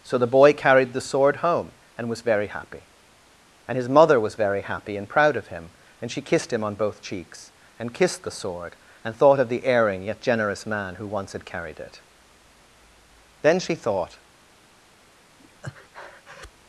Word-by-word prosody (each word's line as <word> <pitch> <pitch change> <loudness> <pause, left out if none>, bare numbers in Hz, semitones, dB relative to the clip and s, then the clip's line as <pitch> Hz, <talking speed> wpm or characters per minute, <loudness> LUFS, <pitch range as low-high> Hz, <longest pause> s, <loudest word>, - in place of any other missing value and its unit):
So - - -2
the 125 0 +1
boy 135 +4 +8
carried 130 -3 +4
the 130 - -5
sword 140 +1 +1
home 170 0 -1 0.2
and 115 +1 -7
was 115 0 -7
very 105 -3 0
happy, - - -14 0.8
and 120 - -5
his 125 -1 -4
mother 155 +3 +7
was 110 - -4
very 100 0 -1
happy 105 -1 -8
and 100 0 -10
proud 150 -1 +3
of - - -8
him, 85 0 -14 0.3
and 120 0 -9
she 145 - -6
kissed 165 -2 -2
him 115 -2 -2
on 105 -1 -5
both 105 0 -5
cheeks 95 -6 -13 0.3
and 120 +1 -9
kissed 180 +6 0
the - - -9
sword 85 -1 -10 0.3
and 115 0 -8
thought 140 +3 +6
of 120 - +1
the 125 - -5
erring, 110 -7 +2
yet 110 +1 -8
generous 110 -5 -2
man 100 -4 -6
who 105 +3 -12
once 100 -1 -8
had - - -12
carried - - -11
it. - - -17 1.4
Then 155 +5 +4
she 170 -1 -4
thought 160 0 -5
115 Hz, 175 wpm, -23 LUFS, 105-140 Hz, 1.4 s, boy